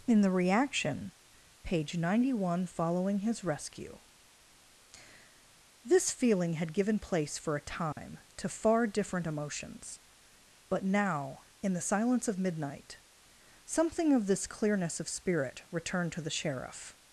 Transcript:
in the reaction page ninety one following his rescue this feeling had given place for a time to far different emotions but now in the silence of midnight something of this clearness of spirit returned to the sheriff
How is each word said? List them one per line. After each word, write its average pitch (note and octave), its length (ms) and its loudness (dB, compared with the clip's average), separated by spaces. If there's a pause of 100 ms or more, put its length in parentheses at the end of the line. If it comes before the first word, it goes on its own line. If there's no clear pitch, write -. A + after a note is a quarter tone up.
in A3 140 8
the G3 100 6
reaction F#3 800 2 (520)
page D#3+ 320 -2
ninety G#3+ 460 2
one F3+ 240 0
following F3+ 540 0
his A3 240 -2
rescue - 560 -6 (1900)
this F4 240 4
feeling F3+ 440 2
had D#3+ 200 -4
given G3+ 240 2
place D#3+ 400 -2
for D#3 180 -2
a C#3+ 60 -4
time - 560 -6 (200)
to F#3 120 -6
far A3+ 380 2
different F#3+ 400 -2
emotions - 720 -8 (680)
but F#3 140 -2
now F#3+ 580 0 (200)
in F#3+ 120 0
the F3 80 -2
silence A#3 460 2
of F#3+ 120 -2
midnight D#3+ 580 -4 (680)
something D#4+ 480 2
of A#3+ 140 6
this F#3+ 220 2
clearness G3+ 560 0
of D#3+ 80 -6
spirit D3+ 600 -2
returned F3 420 -2
to E3 80 -8
the D3 100 -6
sheriff - 640 -6 (180)